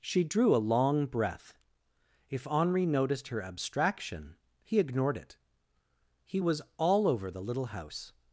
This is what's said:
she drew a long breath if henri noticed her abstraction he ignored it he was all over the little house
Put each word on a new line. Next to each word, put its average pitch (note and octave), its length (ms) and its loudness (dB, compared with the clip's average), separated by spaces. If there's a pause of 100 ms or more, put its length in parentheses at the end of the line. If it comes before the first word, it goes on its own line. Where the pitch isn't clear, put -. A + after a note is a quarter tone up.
she F3+ 200 0
drew G3 320 4
a A2 100 2
long C3+ 400 2
breath A#2 540 -6 (680)
if C3 200 -8
henri F3 400 2
noticed C3+ 400 0
her A2 160 -4
abstraction F#2 920 -4 (280)
he A3 160 2
ignored C3 380 0
it - 200 -16 (880)
he - 160 -4
was E3+ 240 0 (160)
all G3 300 4
over G2 240 0
the F#2 120 -8
little B2 240 -4
house F2 460 -10 (200)